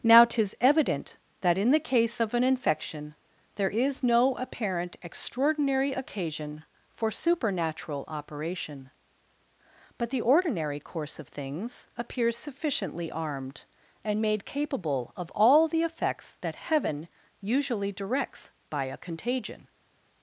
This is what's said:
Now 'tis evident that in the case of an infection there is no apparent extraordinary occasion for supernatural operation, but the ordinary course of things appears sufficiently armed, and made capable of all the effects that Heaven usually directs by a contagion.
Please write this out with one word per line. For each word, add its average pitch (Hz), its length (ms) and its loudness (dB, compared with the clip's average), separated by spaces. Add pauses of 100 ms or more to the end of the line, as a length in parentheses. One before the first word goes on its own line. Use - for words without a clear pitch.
Now 226 220 10
'tis 226 340 -2
evident 240 580 2 (240)
that 175 180 2
in 214 100 2
the 294 100 6
case 233 400 0
of 220 140 0
an 247 100 2
infection 156 680 -2 (400)
there 196 160 0
is 254 340 0
no 240 340 4
apparent 185 680 -4
extraordinary 277 920 0
occasion 156 720 -4 (320)
for 220 160 0
supernatural 175 960 -2
operation, 151 840 -6 (1080)
but 233 100 -2
the 247 140 0
ordinary 214 580 2
course - 400 -6
of 143 80 -10
things 147 580 -8 (120)
appears 233 400 -2
sufficiently 175 760 -4
armed, 143 540 -6 (360)
and 214 200 0
made 214 240 0
capable 165 720 -2
of 175 140 -6
all 285 360 6
the 320 160 0
effects - 560 -4
that 160 160 -4
Heaven 170 540 0 (320)
usually 208 500 0
directs 208 600 -6 (180)
by 143 160 -2
a 135 100 -6
contagion. 214 720 -6 (540)